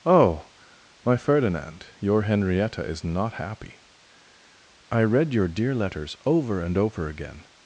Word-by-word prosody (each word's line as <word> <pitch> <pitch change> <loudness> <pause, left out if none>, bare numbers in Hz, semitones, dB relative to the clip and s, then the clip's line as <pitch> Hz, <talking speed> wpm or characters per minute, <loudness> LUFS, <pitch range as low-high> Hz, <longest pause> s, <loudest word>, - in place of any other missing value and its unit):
Oh! 130 - +6 0.6
my 125 +1 +4
Ferdinand, 95 - 0
your 105 +1 +2
Henrietta 105 0 0
is 80 +2 -7
not 95 +6 -2
happy. 110 +2 -10 1.1
I 115 -1 +3
read 130 +7 +3
your 105 -5 +2
dear 110 +11 -1
letters 95 - -4
over 130 - +1
and 90 +2 -3
over 100 -5 0
again. 75 0 -12
105 Hz, 135 wpm, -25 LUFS, 85-120 Hz, 1.1 s, Oh